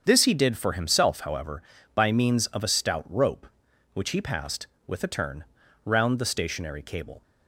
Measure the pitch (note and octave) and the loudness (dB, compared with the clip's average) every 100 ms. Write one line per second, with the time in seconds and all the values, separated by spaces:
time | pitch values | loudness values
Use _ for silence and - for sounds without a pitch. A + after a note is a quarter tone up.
0 | - B3+ C4+ E3 C3+ A2+ G2 F2 E2 - | 6 6 6 4 2 2 -2 -2 0 4
1 | C3 C#2+ D2 C#2+ D2 D2 - - _ - | 4 0 -6 -6 -6 -10 -14 -20 _ 2
2 | G#2+ A#2 B2 A#2+ A2 G#2+ G#2 - - D#2+ | 4 4 4 2 0 -4 -2 -2 -2 -4
3 | - F#2 B2+ C2 - _ _ _ _ - | -4 0 0 0 -16 _ _ _ _ -6
4 | F#2 G3 - F2 C#2+ - - _ - F#2 | -4 -4 -4 -6 -6 -10 -12 _ -10 -8
5 | - - D2 C#2+ - _ _ _ G#2+ A2 | -6 -4 -6 -8 -14 _ _ _ 0 2
6 | A#2 B2 - - E2+ - D#2+ D2 C#2+ F2 | 2 0 -2 -2 -4 -4 -8 -10 -8 -8
7 | - - _ _ | -8 -16 _ _